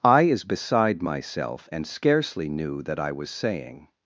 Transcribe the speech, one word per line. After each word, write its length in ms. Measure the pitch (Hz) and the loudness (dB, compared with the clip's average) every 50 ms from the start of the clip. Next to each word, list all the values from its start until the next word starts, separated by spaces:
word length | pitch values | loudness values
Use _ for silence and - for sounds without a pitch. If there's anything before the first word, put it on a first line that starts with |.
| - | 8
I 200 | 123 123 143 170 | 8 8 8 6
is 200 | 175 135 98 - | 4 2 0 0
beside 600 | - 101 - - - 127 113 110 107 104 82 87 | -4 -6 -6 -2 0 2 4 4 2 2 0 -2
myself 640 | 78 73 69 65 - - - 67 58 62 62 - - | -2 -2 -4 -6 -6 -6 -6 -4 -6 -6 -10 -12 -10
and 140 | - 80 76 | -8 -8 -8
scarcely 640 | - - - - 143 147 156 151 - - 95 80 76 | -8 -10 0 2 4 4 4 2 -2 -6 -6 -4 -4
knew 320 | 76 78 78 73 71 71 71 | -4 -4 -4 -4 -4 -6 -4
that 140 | 76 76 | -4 -4
I 140 | 73 73 73 | -4 -4 -4
was 180 | 71 71 73 - | -4 -6 -8 -10
saying. 580 | - - - 113 98 76 64 62 64 65 76 _ _ _ _ | -8 -4 -4 -4 -4 -4 -8 -12 -16 -18 -20 _ _ _ _